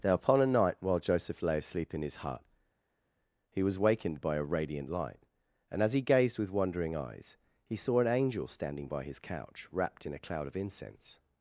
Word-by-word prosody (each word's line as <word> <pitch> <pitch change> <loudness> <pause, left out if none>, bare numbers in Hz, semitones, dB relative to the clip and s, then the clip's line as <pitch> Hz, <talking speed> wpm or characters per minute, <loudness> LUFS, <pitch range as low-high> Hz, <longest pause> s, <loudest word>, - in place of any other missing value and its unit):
Now, 95 -2 +5
upon 135 +8 +5
a 135 - +6
night 120 -8 +4
while 95 -1 +2
Joseph 85 0 0
lay 80 -2 +2
asleep 80 +2 -4
in 80 - -4
his 75 -2 -4
hut, - - -7 1.1
he 95 - -1
was 95 0 +1
wakened 105 -8 +2
by 80 -2 0
a 75 - 0
radiant 75 -3 -3
light. - - -5 0.5
And 100 - -2
as 110 +2 +4
he 135 - +4
gazed 125 -2 +5
with 105 -3 -2
wondering 90 -4 0
eyes 70 -5 -8 0.3
he 110 - -5
saw 125 +2 +4
an 120 - +5
Angel 125 0 +2
standing 70 0 -3
by 70 -2 -5
his 70 -1 -8
couch, - - -9
wrapped - - -3
in - - -5
a - - -9
cloud 75 -4 -6
of 70 - -13
incense. 100 +1 -7
90 Hz, 205 wpm, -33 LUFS, 75-110 Hz, 1.1 s, a